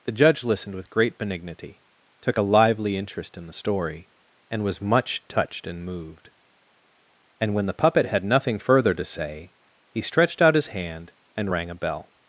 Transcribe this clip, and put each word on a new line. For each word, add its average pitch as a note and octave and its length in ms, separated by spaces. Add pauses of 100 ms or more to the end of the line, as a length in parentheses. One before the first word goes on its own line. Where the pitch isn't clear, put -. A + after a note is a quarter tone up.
The B2+ 60
judge C#3+ 320
listened G#2+ 320
with F#2 140
great A2+ 280
benignity; F2+ 680 (380)
took A#2+ 180
a A2 40
lively G#2 560
interest - 400
in F2 100
the E2 60
story; F2 580 (420)
and G#2+ 120
was G2 180
much G#2+ 460
touched - 380
and F2 200
moved; E2 440 (1120)
and G#2+ 140
when G2+ 100
the G2 80
puppet D#3 320
had G2+ 180
nothing A2+ 360
further B2+ 340
to E2+ 120
say D2+ 480 (360)
he C3+ 120
stretched - 400
out D#3+ 140
his D3+ 120
hand E2+ 460 (220)
and G2+ 180
rang E2+ 200
a E2+ 40
bell. D#2+ 360 (180)